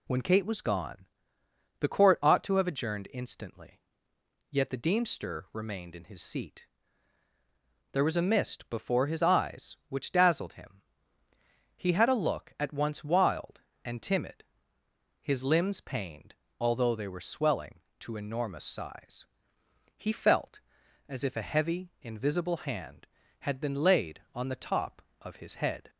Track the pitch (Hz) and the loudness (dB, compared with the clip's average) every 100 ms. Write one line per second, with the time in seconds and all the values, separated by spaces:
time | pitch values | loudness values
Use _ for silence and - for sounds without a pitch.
0 | - 127 - 190 180 226 - 95 73 58 | -2 -2 4 2 4 -2 0 -2 -4 -10
1 | - _ _ _ _ _ _ _ 147 - | -20 _ _ _ _ _ _ _ -4 6
2 | 196 180 147 175 - 190 175 147 113 104 | 6 6 6 4 2 0 0 -2 -4 -6
3 | 98 - 123 - 95 87 80 _ _ _ | -6 -6 -6 -6 -8 -12 -20 _ _ _
4 | _ _ _ _ _ 139 135 120 160 214 | _ _ _ _ _ -2 -2 -2 0 0
5 | 233 - 98 80 87 110 110 98 87 85 | 0 -2 -4 -6 -6 -8 -6 -6 -8 -12
6 | 87 92 - 143 98 - - _ _ _ | -10 -4 -2 -2 -6 -12 -20 _ _ _
7 | _ _ _ _ _ _ _ _ _ 139 | _ _ _ _ _ _ _ _ _ 0
8 | 147 165 180 214 - - - 113 - 123 | 2 2 2 2 0 -6 -6 -8 0 0
9 | 139 156 165 175 78 - - - _ 135 | 2 2 4 4 2 -4 -6 -6 _ -6
10 | - 175 180 165 90 - - 95 _ _ | 0 4 6 4 -4 -12 -20 -20 _ _
11 | _ _ _ _ _ _ _ _ 180 175 | _ _ _ _ _ _ _ _ 0 4
12 | 233 254 147 82 - - 147 143 147 147 | 4 4 2 -2 -8 -6 -6 -2 -2 -2
13 | 143 180 170 87 - - _ _ - 120 | 2 4 4 0 -8 -20 _ _ -8 -6
14 | - 190 95 - - _ _ _ _ _ | -2 -2 -2 -12 -20 _ _ _ _ _
15 | _ _ - 131 131 165 190 196 - 127 | _ _ -2 -2 2 2 2 -4 -4 -6
16 | 92 76 - - _ _ 120 120 123 110 | -6 -12 -20 -20 _ _ 0 2 0 0
17 | 101 90 - - 151 113 76 - _ _ | -4 -6 -8 0 2 2 -4 -16 _ _
18 | - 107 104 113 113 78 - - 80 - | -8 -8 -6 -4 -4 -4 -4 -4 -6 -10
19 | - - - _ _ _ _ _ _ _ | -8 -8 -8 _ _ _ _ _ _ _
20 | 214 - 226 117 - - _ _ _ _ | -4 2 4 4 0 -20 _ _ _ _
21 | - 135 139 - 98 151 156 175 185 _ | -8 -2 -2 -2 0 0 0 -4 -6 _
22 | 117 110 135 160 170 170 - 104 71 80 | -10 -2 0 0 0 -4 -4 -6 -8 -14
23 | - _ _ _ - 131 143 139 165 175 | -20 _ _ _ -6 -2 -2 2 4 4
24 | 82 - _ 123 131 131 - 170 82 - | 2 -10 _ -6 -4 -6 -2 -2 -2 -8
25 | _ _ 95 - 85 - 143 - - | _ _ -14 -10 -12 -4 -4 -4 -12